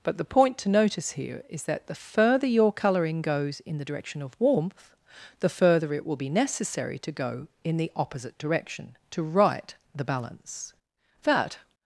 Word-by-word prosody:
But - - -2
the - - -4
point 265 -1 +5
to 205 - -2
notice 210 0 +3
here - - -9
is - - -9
that - - -4
the - - -8
further 250 +5 +3
your 220 -4 +5
colouring 170 -6 +1
goes 145 -2 -2
in 160 -5 -7
the 140 - -7
direction 145 +1 -8
of 135 -2 -12
warmth, 230 - +1 0.5
the 185 - +3
further 165 -5 +4
it 145 - -4
will 155 - -3
be 135 -1 -6
necessary 220 - -1
to 160 - -8
go 130 -2 -6 0.2
in 165 0 -1
the 160 0 -2
opposite 135 -5 -6
direction, 150 -4 -4
to 175 - -4
right 190 +3 +2 0.2
the 145 -3 -6
balance. 130 -4 -7 0.5
That - - +2
160 Hz, 175 wpm, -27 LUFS, 145-205 Hz, 0.5 s, point